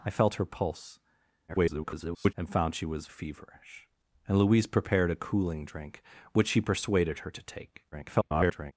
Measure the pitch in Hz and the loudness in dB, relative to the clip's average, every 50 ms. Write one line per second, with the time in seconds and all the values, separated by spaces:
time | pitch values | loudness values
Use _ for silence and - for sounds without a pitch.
0 | - - - - 113 104 - - 98 - - - 98 82 - - - - - _ | -4 -4 0 2 2 2 2 0 -4 -6 -2 -4 -4 -4 -4 -8 -16 -20 -20 _
1 | _ _ _ _ _ _ _ _ _ - 82 95 87 82 78 76 76 - 78 76 | _ _ _ _ _ _ _ _ _ -4 2 2 2 4 2 -2 -6 -6 -8 -8
2 | 80 82 85 - - 98 - - 90 - - 95 82 80 76 - - 80 80 76 | -6 -8 -8 0 0 0 0 0 -8 -2 0 0 0 0 -2 -4 -6 -6 -6 -6
3 | 73 - - - 85 78 73 - - - - - _ - - - _ _ _ _ | -8 -12 -14 -12 -10 -10 -10 -12 -18 -20 -20 -20 _ -20 -20 -20 _ _ _ _
4 | _ _ _ _ _ - 98 98 101 101 113 113 104 - - 107 - - 98 92 | _ _ _ _ _ 0 2 4 6 6 6 4 4 2 0 -2 0 2 2 2
5 | 90 85 82 - - - - 104 95 87 80 76 76 73 - 78 76 73 - - | 2 2 0 -4 -4 -2 0 0 0 0 -4 -6 -8 -10 -12 -14 -14 -14 -16 -20
6 | _ - - - - - _ 107 107 - - 113 - - 95 - - - 101 92 | _ -20 -20 -20 -20 0 _ 2 2 4 2 0 2 2 -2 -2 0 0 2 2
7 | 85 80 73 - - - - - - - - - 71 _ _ - _ _ - 73 | 2 2 -2 -6 -8 -12 -12 -12 -18 -16 -16 -16 -18 _ _ -20 _ _ -14 -14
8 | - - - - - _ 78 80 92 87 - - 73 71 - | -14 0 0 0 0 _ 2 2 2 2 2 -2 -12 -12 -12